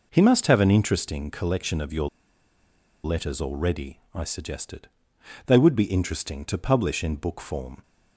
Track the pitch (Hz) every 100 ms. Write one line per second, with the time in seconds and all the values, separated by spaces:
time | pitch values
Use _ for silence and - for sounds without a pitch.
0 | _ - 208 247 - 117 98 104 104 95
1 | - 73 73 - 87 90 - 80 71 76
2 | 73 _ _ _ _ _ _ _ _ _
3 | 76 82 78 65 71 69 87 78 69 -
4 | _ - 78 - 76 69 - - - _
5 | _ _ - - - 127 165 120 104 95
6 | 90 80 - 71 76 90 - 131 92 -
7 | 85 73 87 - - 73 64 65 _ _
8 | _